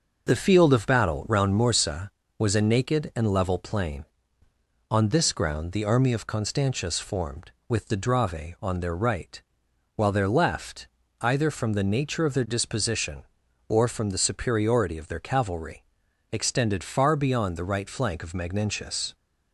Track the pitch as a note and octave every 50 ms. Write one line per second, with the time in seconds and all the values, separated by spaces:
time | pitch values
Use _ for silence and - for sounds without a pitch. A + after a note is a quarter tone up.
0 | _ _ _ _ _ - C3 - - - F#3+ F3+ E3+ D3 C3+ A#2 - - C3 B2
1 | A2 E2+ D2 C#2 - - A2 G2+ G2 G2+ G2 G#2 A#2+ B2 G#2 - - - D2 D#2+
2 | F#2+ G2+ _ _ _ _ _ _ A2+ G#2 F#2+ G#2+ G#2 G#2+ A2+ B2+ B2+ - D#3 D#3
3 | D3 - _ B2+ A2+ G#2+ F#2+ F#2+ F#2 F2+ F2+ F2+ - - - G#2 F#2 D#2+ D2 C#2
4 | C#2+ _ _ _ _ _ _ _ _ _ _ _ _ _ _ _ _ _ A2 A2
5 | A2 G#2 A2 E3 E3 - - - F#2+ D#2 D2 D#2 D#2+ F2 F2+ G#2 G#2+ G#2 A2+ B2
6 | C3 C3 A#2+ G#2+ - - - G#2+ G#2 - - C#3+ C#3 C3+ B2+ - - E2+ - -
7 | - - - F#2+ E2+ C#2+ C2+ D#2+ - - _ _ _ _ A#2+ G#2 - - A2 G2
8 | F#2+ B2 B2+ B2+ A#2 G2 - D#2 D2+ E2 F2 _ - F#2+ F2+ F2+ F2 F2 E2+ F2
9 | A2 B2 A2 E2+ F2 _ - - _ _ _ _ _ _ _ _ _ _ _ -
10 | G#2+ G2+ G2 G#2 G2 F#2+ A2 D#3 F3 C3 F2 - - - - - - _ _ _
11 | _ _ _ _ - A#2+ C3 C#3 D#3 D#3 - - B2+ A2 G#2 G2+ G2 G2 G2+ B2
12 | D3+ D3 - - E3 D3+ C3 C#3 B2 G#2 A#2+ A2+ - - - A2 - A#2 A2 -
13 | - - D2 C2+ - _ _ _ _ _ _ _ _ _ A2 A2 A#2+ A#2 - -
14 | A2 G2+ F#2+ F#2+ - - G#2 - - C3 A#2 G#2+ G#2+ A2 A#2+ A#2+ G#2 E2+ E2 D#2
15 | D#2 - E2+ E2 - - C3 C3+ B2 G#2+ F2 E2 D#2+ D2+ - - _ _ _ _
16 | _ _ _ _ _ _ - G#2+ - - - C#3 A#2+ G#2+ G2+ F2+ - - - C#3
17 | C3 D3 D#3+ C#3+ C#3+ C3 B2+ A#2+ G#2+ F#2 E2+ E2+ F2+ F#2 G2+ G2 G2 - - -
18 | C3 G#2+ E2 D#2 - E2 E2+ F2+ F2 F2+ G2 G#2 G#2+ G#2 - - - - - -
19 | - - - _ _ _ _ _ _ _